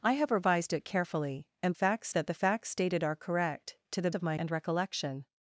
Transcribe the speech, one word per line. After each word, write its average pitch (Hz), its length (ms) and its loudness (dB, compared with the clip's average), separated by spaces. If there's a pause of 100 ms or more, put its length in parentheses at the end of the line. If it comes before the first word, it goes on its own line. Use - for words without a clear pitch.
I 233 100 4
have 294 180 2
revised 180 420 2
it 156 100 -2
carefully, 151 640 -2 (140)
and 180 140 2
facts 190 440 0
that 156 120 2
the - 80 -2
facts 196 380 0
stated 175 340 0
are 156 120 0
correct, 170 640 -2 (120)
to - 100 -4
the 175 160 2
of 175 80 -2
my 156 140 0
and 165 140 -2
recollection. 160 760 -2 (260)